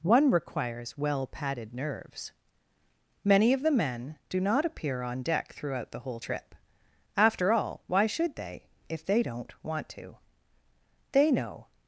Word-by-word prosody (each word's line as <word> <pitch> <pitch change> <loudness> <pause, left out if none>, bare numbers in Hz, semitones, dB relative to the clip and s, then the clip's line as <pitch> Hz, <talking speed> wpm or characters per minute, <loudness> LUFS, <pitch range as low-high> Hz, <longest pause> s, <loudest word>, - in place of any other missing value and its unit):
One 245 - +6
requires 120 -6 -2
well 145 -2 -1
padded 125 -7 -5
nerves. 135 +3 -6 0.9
Many 205 +5 +7
of 265 - 0
the 315 +2 +3
men 145 - -1
do 185 - 0
not 215 - +2
appear 145 - -3
on 125 +1 -4
deck 160 +4 -1
throughout 135 -5 -5
the - - -7
whole 125 -1 -7
trip. 115 - -6 0.6
After 210 -2 +5
all, 225 -1 0
why 195 +4 +4
should 330 +7 -1
they - - -9 0.2
if 160 -1 -6
they 210 +6 +4
don't 120 - -7
want 155 -1 -4
to? - - -13 0.9
They 285 +2 +6
know 115 - -2
160 Hz, 150 wpm, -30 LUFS, -, 0.9 s, Many